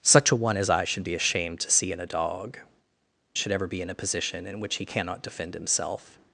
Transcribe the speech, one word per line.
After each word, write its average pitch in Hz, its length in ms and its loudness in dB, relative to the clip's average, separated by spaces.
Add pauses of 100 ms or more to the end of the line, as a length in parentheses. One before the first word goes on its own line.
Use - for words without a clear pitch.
"Such - 300 8
a 143 40 6
one 113 220 2
as 98 120 4
I 90 140 6
should 92 200 -4
be 85 120 -2
ashamed 85 460 -2
to - 100 -2
see - 200 4
in 87 80 -6
a 87 80 -8
dog. 87 500 -4 (760)
Should - 180 -2
ever 95 160 0
be 90 140 -6
in 85 80 -6
a - 60 -8
position 90 500 -4
in 98 140 -10
which 104 160 -4
he 101 100 -6
cannot 92 380 -4
defend 85 300 -8
himself. - 680 -4 (140)